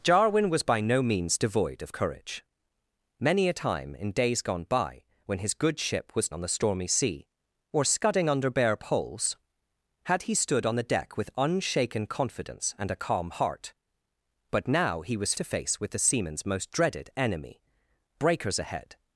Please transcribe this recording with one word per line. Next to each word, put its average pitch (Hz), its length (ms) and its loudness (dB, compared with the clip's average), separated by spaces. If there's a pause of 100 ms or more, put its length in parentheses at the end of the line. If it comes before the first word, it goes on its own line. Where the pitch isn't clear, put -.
Jarwin 208 460 6
was 160 140 2
by 113 180 2
no 123 220 4
means 92 340 2
devoid 95 460 0
of - 100 -12
courage. - 500 -6 (760)
Many 180 300 4
a 175 40 -2
time, 71 420 -4
in 101 160 -6
days 120 300 0
gone 90 220 -4
by, 80 380 -2 (240)
when 95 140 -2
his 101 140 -2
good 151 240 0
ship - 380 -4
was 113 160 0
on 80 100 -8
the 87 120 -4
stormy 92 320 0
sea, 87 400 -2 (460)
or 240 120 2
scudding 190 460 2
under 135 200 2
bare 120 260 2
poles, - 600 -2 (680)
had 180 180 0
he 220 120 -2
stood 123 300 0
on 113 120 0
the 120 120 -2
deck - 280 0
with - 200 -4
unshaken 135 680 0
confidence - 720 -4
and 98 140 -4
a 92 40 -2
calm 87 340 -2
heart, - 440 -4 (760)
but 104 180 0
now 120 340 0
he 117 140 -2
was 101 180 -2
to 175 100 -4
face - 360 -4
with 104 120 -4
the - 60 -6
seaman's 85 480 0
most 98 240 -2
dreaded 123 460 -2
enemy 87 460 -2 (580)
"breakers 156 400 2
ahead!" - 380 -8 (180)